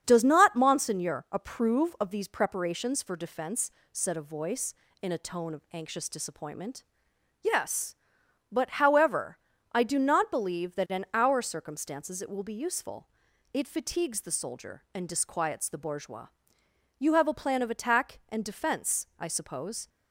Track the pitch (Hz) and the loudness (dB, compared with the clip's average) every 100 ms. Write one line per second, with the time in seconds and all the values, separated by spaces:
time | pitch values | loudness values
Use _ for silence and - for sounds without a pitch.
0 | - 240 254 330 403 247 262 254 - 196 | 8 8 8 8 8 8 4 4 2 -2
1 | 175 135 - 202 - - 226 240 339 - | -2 -4 -4 -6 -6 0 2 4 0 -2
2 | 202 202 190 - 202 196 175 175 247 277 | -4 -4 -8 -2 -2 0 -4 -2 -4 -4
3 | - 175 170 - 160 165 - _ _ - | -4 -8 -8 -8 -6 -4 -4 _ _ -4
4 | - 160 147 156 160 247 - - _ _ | -4 -4 -6 -6 -6 -4 -6 -8 _ _
5 | 190 165 - 180 165 151 _ 170 156 170 | -6 -6 -6 -8 -8 -10 _ -14 -10 -10
6 | - 151 - - 151 - 196 - _ _ | -10 -8 -10 -10 -12 -10 -10 -12 _ _
7 | _ _ _ _ 427 403 - - - - | _ _ _ _ 0 0 0 -4 -6 -12
8 | _ _ _ _ _ 220 254 - 285 294 | _ _ _ _ _ -2 0 4 6 8
9 | 311 165 98 - _ _ _ 233 240 277 | 6 2 -4 -14 _ _ _ 0 2 2
10 | 269 320 440 269 190 170 175 185 185 190 | 4 4 2 0 -2 -2 -4 -2 -2 -2
11 | - 220 254 262 - 160 - 147 - 139 | -2 2 4 4 0 -8 -10 -10 -8 -10
12 | 156 185 196 196 202 214 339 - - 104 | -8 -10 -8 -8 -8 -6 -6 -6 -8 -12
13 | _ _ _ _ _ 262 277 330 - 349 | _ _ _ _ _ -4 -4 -6 -4 -2
14 | 339 214 - - 139 123 98 95 _ 190 | -2 -4 -6 -6 -6 -10 -14 -16 _ -8
15 | 175 165 - - 160 123 - 160 156 147 | -6 -4 -4 -2 -2 -2 -6 -6 -6 -8
16 | - 113 120 _ _ _ _ _ _ _ | -8 -14 -16 _ _ _ _ _ _ _
17 | 285 320 302 - 285 262 240 226 240 233 | 2 4 4 0 -2 0 0 -2 2 2
18 | 262 - _ 220 214 - 311 180 - - | 0 -14 _ -6 -6 -4 -2 -2 -2 -4
19 | - _ 170 - 160 135 170 226 - _ | -6 _ -6 -6 -6 -8 -8 -10 -12 _
20 | _ | _